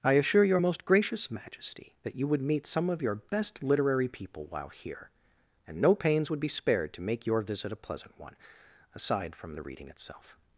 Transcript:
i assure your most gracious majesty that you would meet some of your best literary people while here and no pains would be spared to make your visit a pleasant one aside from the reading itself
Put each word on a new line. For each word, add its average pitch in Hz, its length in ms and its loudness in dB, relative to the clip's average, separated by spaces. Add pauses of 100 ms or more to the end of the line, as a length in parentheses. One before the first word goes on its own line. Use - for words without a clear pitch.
i 135 100 4
assure 143 300 6
your 190 180 4
most 175 260 0
gracious 185 440 2
majesty - 640 -10 (100)
that - 100 -6
you 139 140 -2
would 147 120 2
meet 147 260 0
some 175 220 0
of 165 140 -2
your 107 140 0
best 208 460 -4
literary 135 440 4
people 95 420 -10
while 73 200 -8
here - 420 -12 (560)
and 80 140 -8
no 165 140 6
pains 156 360 2
would 151 120 -2
be 151 80 -2
spared 92 460 0
to 87 60 -14
make 110 240 -4
your 110 160 2
visit 101 320 -6
a 104 40 -8
pleasant - 420 -10
one - 180 -16 (580)
aside 95 400 -2
from 80 220 -10
the 76 80 -8
reading 69 260 -12
itself - 480 -16 (220)